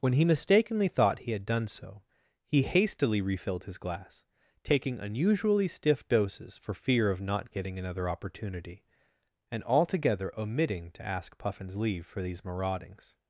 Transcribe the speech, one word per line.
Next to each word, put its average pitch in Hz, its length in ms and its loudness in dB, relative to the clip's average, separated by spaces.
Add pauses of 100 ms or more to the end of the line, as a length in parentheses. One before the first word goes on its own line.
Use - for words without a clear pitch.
When 127 120 2
he 147 120 6
mistakenly 202 600 4
thought 113 420 2
he - 20 -2
had 101 140 -4
done 113 220 0
so, 104 340 -14 (440)
he 139 180 4
hastily 131 580 2
refilled 95 440 -2
his 90 120 -10
glass, - 460 -8 (400)
taking 131 360 0
unusually 196 680 2
stiff - 420 0
doses 104 480 0
for - 200 -8
fear 117 360 2
of 95 120 -2
not 98 280 -2
getting 92 280 -6
another 90 320 -2
opportunity, 92 760 -8 (680)
and 113 140 -6
altogether 127 760 2
omitting 107 540 -2
to - 140 -14
ask 95 320 -6
Puffin's 95 400 -6
leave 104 280 -2
for - 160 -8
these 90 220 -6
maraudings. 92 720 -6 (140)